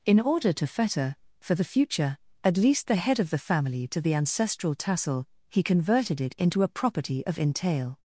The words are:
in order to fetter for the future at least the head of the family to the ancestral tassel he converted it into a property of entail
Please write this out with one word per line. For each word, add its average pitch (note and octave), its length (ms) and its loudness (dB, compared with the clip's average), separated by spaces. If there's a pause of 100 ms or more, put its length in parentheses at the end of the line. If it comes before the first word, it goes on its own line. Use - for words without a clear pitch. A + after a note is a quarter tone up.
in G#3 160 6
order B3+ 340 2
to D3+ 120 -2
fetter C#3+ 500 -2 (260)
for - 120 -2
the F3 100 0
future D#3 540 0 (260)
at F3+ 140 2
least B3+ 300 2
the A#3 80 2
head F#3+ 240 0
of E3+ 100 -2
the D#3 80 -2
family C3 520 -2
to E3 120 -4
the D#3 140 0
ancestral D#3 580 -2
tassel C#3 520 -2 (220)
he - 140 0
converted F3+ 580 0
it C3 200 -2
into F3+ 240 2
a F#3+ 40 2
property C3+ 580 -4
of D#3 120 -4
entail C#3+ 640 -2 (180)